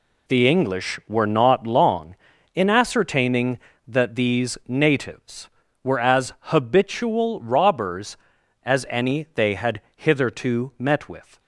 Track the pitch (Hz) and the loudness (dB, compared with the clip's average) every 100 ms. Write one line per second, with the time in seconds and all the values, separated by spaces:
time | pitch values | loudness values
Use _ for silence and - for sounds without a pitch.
0 | _ _ _ 127 123 180 120 92 - - | _ _ _ 4 4 4 2 -2 -6 -12
1 | - 107 104 107 123 131 113 123 160 90 | -4 0 2 4 4 2 0 2 2 0
2 | 78 - _ _ _ - 196 220 233 247 | -8 -20 _ _ _ -2 2 2 2 -2
3 | 185 143 123 123 123 120 _ _ - 123 | 0 0 0 0 0 -4 _ _ -4 0
4 | 123 117 123 123 123 - - 127 151 139 | 0 0 0 0 -2 -8 -6 2 2 2
5 | - 78 _ - - _ _ _ 127 131 | -4 -16 _ -20 -20 _ _ _ -4 0
6 | 123 131 123 - - 160 117 180 196 - | 2 2 0 -12 -2 -2 2 0 0 -6
7 | 240 220 226 214 117 131 196 143 95 87 | -4 -2 -4 -6 -2 2 2 0 -6 -6
8 | 104 - _ _ _ _ 120 135 127 120 | -10 -16 _ _ _ _ 0 0 0 -2
9 | 127 143 151 - 107 92 117 107 _ _ | -2 -2 -6 0 0 0 -4 -6 _ _
10 | 156 139 123 - 131 120 131 _ 127 147 | 0 2 0 -2 -2 -2 -4 _ -2 -2
11 | - 80 _ _ | -4 -18 _ _